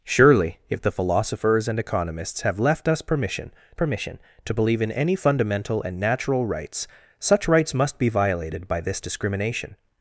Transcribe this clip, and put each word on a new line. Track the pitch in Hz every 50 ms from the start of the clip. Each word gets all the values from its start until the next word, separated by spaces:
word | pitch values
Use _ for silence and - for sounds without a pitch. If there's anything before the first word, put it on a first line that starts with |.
| _
Surely, | - - - 127 147 139 104 85 82 - _ _
if | _ 101 98
the | - 104
philosophers | - - 92 90 87 98 107 - - - - 110 110 113 107
and | 117 110
economists | 113 110 - - 95 85 85 78 82 80 - - -
have | - 110 90 101
left | 113 139 160 - _
us | 160 160 - -
permission | - 160 143 120 98 - - - - - - _ _ -
permission | - 170 156 117 - - - - - - - _ - _
to | -
believe | 113 113 110 113 117 110
in | 110 110
any | 110 120 143 170 190
fundamental | 185 - 147 143 131 113 107 101 101 101 - 113 107
and | - 92 90 90
natural | 101 110 120 127 - - 135 127 123
rights, | 104 85 78 76 - - - - - - - - _ _ _
such | - - 202 202 - -
rights | 165 165 156 -
must | - 131 135 143 - -
be | - 117
violated | 110 101 101 101 92 85 80 80 80 87 92
by | - 87 87
this | 80 95 92 -
discrimination. | - 90 - - - 101 101 98 101 113 120 - - - 95 _ _ _ _ _